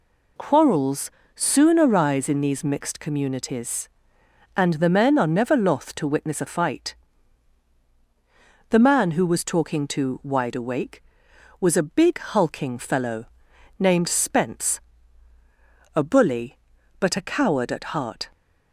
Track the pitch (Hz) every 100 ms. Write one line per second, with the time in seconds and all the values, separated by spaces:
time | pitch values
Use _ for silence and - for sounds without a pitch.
0 | _ _ _ - - 294 311 165 135 139
1 | - _ _ - - 269 311 339 294 196
2 | 147 139 135 143 143 135 147 139 - -
3 | - 147 139 131 - 127 117 - - _
4 | _ _ _ _ _ - 180 151 170 185
5 | 247 302 165 170 240 302 190 139 - -
6 | 147 147 156 143 139 - 170 117 - -
7 | _ _ _ _ _ _ _ _ _ _
8 | _ _ _ _ _ _ _ 226 254 277
9 | 185 156 180 170 - 175 147 156 143 -
10 | 131 123 143 135 123 127 120 123 226 -
11 | _ _ _ _ - _ 180 180 151 -
12 | 339 - - 220 165 - 139 120 - 139
13 | 123 113 113 _ _ _ - _ 190 175
14 | 170 - - 254 123 - - - _ _
15 | _ _ _ _ _ _ _ _ _ 160
16 | 147 269 208 120 120 _ _ _ _ _
17 | 185 190 - - 254 139 120 127 - 160
18 | 120 - - _ _ _ _